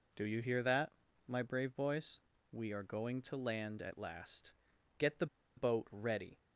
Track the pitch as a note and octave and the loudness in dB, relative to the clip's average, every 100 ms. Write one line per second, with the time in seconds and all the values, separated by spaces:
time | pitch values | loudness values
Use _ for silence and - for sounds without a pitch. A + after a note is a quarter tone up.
0 | _ - G#2+ A2 A#2+ B2 B2 B2+ D#3 _ | _ -4 -2 0 2 2 4 4 2 _
1 | _ _ - B2 A#2 B2+ C3 B2+ C#3 D3 | _ _ -4 -2 0 0 0 0 0 0
2 | - - _ _ _ A#2 A2+ G2+ G2 G#2+ | -2 -12 _ _ _ -4 -2 -2 -2 -2
3 | A#2 B2+ B2+ C#3 B2 A2 G#2+ G#2+ - - | -2 -2 -4 -2 0 0 -2 -4 -6 -6
4 | G2 E2+ - - - _ _ _ _ _ | -6 -6 -8 -10 -12 _ _ _ _ _
5 | D3 - E3 _ _ - B2 A2+ - G2+ | 0 2 -2 _ _ 0 4 4 2 -4
6 | A#2 G#2 F#2 - _ | 0 0 -2 -14 _